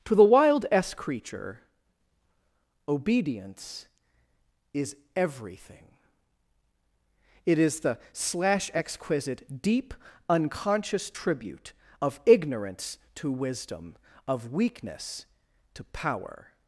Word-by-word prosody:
To 220 Hz, -, +2 dB
the 215 Hz, -, +12 dB
wild 280 Hz, +6 st, +8 dB
s 190 Hz, -2 st, +3 dB
creature 130 Hz, -9 st, -9 dB, 1.3 s
obedience 145 Hz, -, -2 dB, 0.9 s
is 145 Hz, 0 st, -4 dB, 0.2 s
everything. 130 Hz, -, -5 dB, 1.6 s
It 170 Hz, -2 st, +4 dB
is 160 Hz, -1 st, +3 dB
the 160 Hz, -, -1 dB, 0.2 s
slash 195 Hz, +2 st, +1 dB
exquisite^~ 145 Hz, -5 st, -4 dB
deep, 245 Hz, +6 st, 0 dB, 0.4 s
unconscious 200 Hz, +5 st, 0 dB
tribute 155 Hz, -, -5 dB, 0.3 s
of 140 Hz, 0 st, -2 dB
ignorance 110 Hz, -, +4 dB, 0.2 s
to 145 Hz, -, -4 dB
wisdom, 130 Hz, -, -7 dB, 0.3 s
of 120 Hz, -2 st, -4 dB
weakness 220 Hz, +9 st, -4 dB, 0.5 s
to -, -, -15 dB
power. -, -, -7 dB
155 Hz, 85 wpm, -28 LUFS, 130-200 Hz, 1.6 s, the